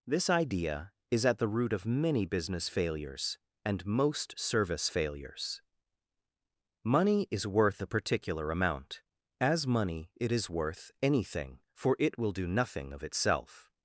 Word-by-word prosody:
This 165 +8 +2
idea 95 - 0 0.2
is 120 +1 +4
at 120 - +5
the 115 - +1
root 115 +2 0
of 105 -3 -1
many 130 -1 +2
business 90 -1 -2
failures 75 -5 -2 0.3
and 100 -3 -2
most 135 +8 +1
service 100 -8 +2
failures. 70 -3 -3 1.2
Money 190 - +4
is 110 0 -2
worth 105 0 +3
a - - -3
particular 80 0 -1
amount. 80 -5 -1 0.4
As 160 -2 +3
money 95 -8 -1
it 120 0 -2
is 115 -5 +1
worth 85 0 -4
anything, 105 - 0 0.2
for 130 - +2
it 155 -4 +1
will 110 -3 0
do 95 -1 -4
nothing 90 - -1
of 70 - -11
itself. - - 0
105 Hz, 145 wpm, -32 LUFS, 85-125 Hz, 1.2 s, at